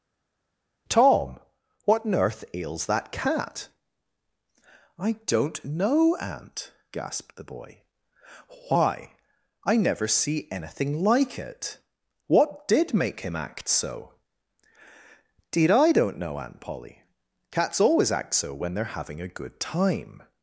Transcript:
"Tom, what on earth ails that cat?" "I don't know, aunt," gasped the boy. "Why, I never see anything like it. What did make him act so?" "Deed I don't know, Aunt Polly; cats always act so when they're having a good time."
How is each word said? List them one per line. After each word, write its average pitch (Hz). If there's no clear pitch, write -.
"Tom, 190
what 220
on 208
earth 107
ails 82
that -
cat?" -
"I 208
don't 127
know, 254
aunt," -
gasped -
the -
boy. -
"Why, 135
I 233
never 110
see -
anything 143
like 240
it. -
What -
did 302
make 135
him 85
act -
so?" 58
"Deed 165
I 285
don't 117
know, 82
Aunt 64
Polly; 62
cats -
always 220
act 76
so 76
when 85
they're 104
having 78
a 90
good -
time." 98